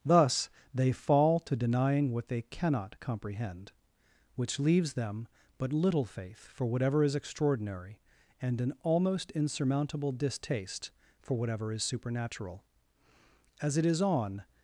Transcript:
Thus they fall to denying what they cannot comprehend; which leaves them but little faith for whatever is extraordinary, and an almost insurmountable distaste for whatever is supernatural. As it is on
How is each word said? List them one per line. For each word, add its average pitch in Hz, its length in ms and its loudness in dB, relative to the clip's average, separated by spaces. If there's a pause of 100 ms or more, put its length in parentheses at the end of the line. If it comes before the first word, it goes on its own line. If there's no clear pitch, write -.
Thus 151 440 4 (240)
they 127 180 2
fall 156 480 4
to - 160 -2
denying 127 560 2
what 117 180 -4
they 117 140 -4
cannot 127 560 -2
comprehend; 104 720 -6 (640)
which 123 220 -4
leaves 160 360 2
them 113 340 -4 (300)
but 131 160 -2
little 160 320 2
faith 95 320 -12
for - 280 -6
whatever 131 380 2
is 143 120 2
extraordinary, 107 840 -4 (400)
and 123 220 -2
an 123 100 0 (100)
almost 180 500 0
insurmountable 143 840 0
distaste 123 760 -4 (300)
for - 160 -4
whatever 113 340 -2
is 110 140 -4
supernatural. 117 800 -6 (920)
As 147 180 -2
it 160 80 2
is 165 180 2
on 110 420 0 (200)